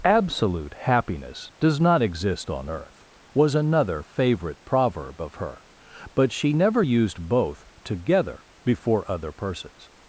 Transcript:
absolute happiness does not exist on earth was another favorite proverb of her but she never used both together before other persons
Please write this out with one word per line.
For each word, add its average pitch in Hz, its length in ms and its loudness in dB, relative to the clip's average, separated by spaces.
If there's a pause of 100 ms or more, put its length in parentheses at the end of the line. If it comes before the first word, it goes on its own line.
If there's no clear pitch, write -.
absolute 135 680 0
happiness 85 840 -4
does 151 200 2
not 170 220 4
exist 92 480 -2
on 67 180 -6
earth - 380 -12 (300)
was 147 180 6
another 147 480 2
favorite 87 640 -2
proverb 82 560 -2
of 76 140 -10
her - 280 -10 (520)
but 135 160 4
she 147 220 -2
never 214 280 2
used 117 480 0
both 95 380 -2 (180)
together 107 600 -2 (200)
before 113 460 0
other 80 220 -4
persons - 580 -10 (180)